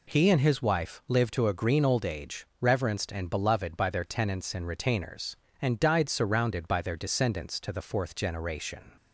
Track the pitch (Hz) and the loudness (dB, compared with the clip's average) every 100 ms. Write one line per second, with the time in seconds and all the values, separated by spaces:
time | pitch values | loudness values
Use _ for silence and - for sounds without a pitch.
0 | - 147 185 170 151 139 117 90 82 - | 2 4 6 6 4 4 2 0 -2 -10
1 | - 123 120 - 113 90 113 147 139 123 | 0 2 2 2 0 2 2 4 4 2
2 | 98 76 73 - - _ 123 127 123 104 | 0 -6 -10 -14 -16 _ 2 2 2 -2
3 | - 101 90 98 104 110 90 85 95 90 | -4 -4 -2 0 2 0 -2 -2 -2 0
4 | 87 - 98 95 - 92 85 85 - 113 | -4 -2 -2 -2 -6 -6 -6 -4 -2 -2
5 | 82 - - - _ _ 135 117 156 165 | -4 -10 -12 -12 _ _ -4 2 2 2
6 | 151 - 107 110 117 95 80 90 87 85 | 0 0 0 2 0 -2 -2 -2 -2 -6
7 | 95 - 127 92 76 - - 92 - 107 | -4 0 0 0 -6 -8 -6 -8 -4 -4
8 | 87 - 95 82 85 78 - - - - | -4 -4 -4 -4 -4 -6 -8 -12 -16 -20
9 | _ | _